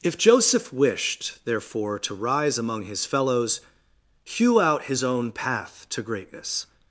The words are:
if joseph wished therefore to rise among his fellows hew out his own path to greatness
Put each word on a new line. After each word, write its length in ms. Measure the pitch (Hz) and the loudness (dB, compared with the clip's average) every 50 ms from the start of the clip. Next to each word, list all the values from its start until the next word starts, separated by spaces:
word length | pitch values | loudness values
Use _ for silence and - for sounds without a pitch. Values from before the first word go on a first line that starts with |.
| - | -2
if 140 | 170 165 | -2 -2
joseph 560 | - - 226 240 262 - - - - - - 131 | 6 6 8 8 8 6 4 2 2 0 -4 0
wished 720 | 127 139 123 95 - - - - - - - - - _ | 2 2 2 2 0 -4 -4 -4 -4 -8 -12 -12 -8 _
therefore 540 | 120 117 107 - - - 113 107 104 104 101 | -4 -4 -4 -4 -6 -6 -4 -4 -4 -4 -4
to 160 | - - 104 | -6 -8 -6
rise 420 | 95 107 120 135 147 151 147 123 | -6 -4 -2 0 0 0 0 0
among 280 | 123 113 113 113 110 101 | -2 -4 -4 -6 -6 -8
his 200 | 107 104 - - | -8 -6 -6 -4
fellows 560 | - - 139 131 131 123 120 120 110 - - - - _ _ _ _ _ _ _ _ _ _ _ | -2 0 0 0 2 2 0 0 0 -2 -6 -6 -20 _ _ _ _ _ _ _ _ _ _ _
hew 360 | - - - 233 247 240 220 | -12 0 2 4 6 6 6
out 240 | 185 160 151 139 - | 4 4 2 0 -2
his 200 | - 135 120 131 | -2 -2 0 0
own 280 | 127 127 123 120 117 | 0 0 -2 -2 -4
path 540 | 110 - - 139 127 107 90 - - - - _ | -6 -6 -4 -4 -4 -4 -6 -10 -18 -20 -12 _
to 100 | - - | -8 -8
greatness 640 | 107 113 113 98 90 - - - - - - - - _ _ _ _ _ | -6 -6 -6 -8 -8 -12 -18 -14 -10 -8 -8 -8 -8 _ _ _ _ _